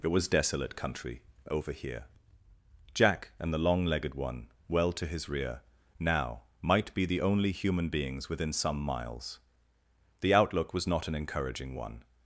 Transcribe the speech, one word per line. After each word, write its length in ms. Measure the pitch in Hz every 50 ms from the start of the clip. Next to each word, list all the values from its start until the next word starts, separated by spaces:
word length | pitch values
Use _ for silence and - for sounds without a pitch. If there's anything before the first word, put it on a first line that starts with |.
| -
It 40 |
was 200 | 82 87 95 90
desolate 480 | - 92 80 73 - - 71 67 - -
country, 460 | - - 69 62 - - 64 60 - - - - - - -
over 220 | 78 78 69 73
here. 340 | 71 - - 67 60 57 60 - - - _ - - - - - - _ _ - - - - - -
Jack 380 | - 117 104 87 - - - - -
and 140 | - 82 80
the 40 |
long 280 | 78 80 87 90 90 90
legged 300 | 85 78 73 73 71 65
one, 320 | 67 67 64 62 60 57 - _ _ _
well 240 | - 82 85 85 87 87
to 120 | - 90
his 240 | 76 85 80 - -
rear, 320 | 73 69 67 64 60 60 _ _ _ _ _ _ _ -
now, 420 | 82 82 82 78 65 60 58 60 - _ _ _
might 320 | - 80 92 104 107 - -
be 120 | 101 92
the 160 | 85 90 90
only 300 | - 98 101 101 101 101
human 380 | 92 - - 98 92 90 85 78
beings 400 | 76 76 69 67 65 67 67 -
within 220 | 82 76 82 78 78
some 260 | - - 78 76 73
miles. 600 | 71 69 65 60 58 58 58 58 - - - - _ _ _ _ _ _ _ _ _ _ _ _ _ _ _ _
The 120 | - 95 98
outlook 400 | 104 107 - - 87 82 - -
was 140 | 90 -
not 200 | 92 87 80 -
an 80 | 82 78
encouraging 600 | 76 76 - - 76 67 64 64 - 65 65 65
one. 280 | 64 58 55 57 57 57 _ _ _ _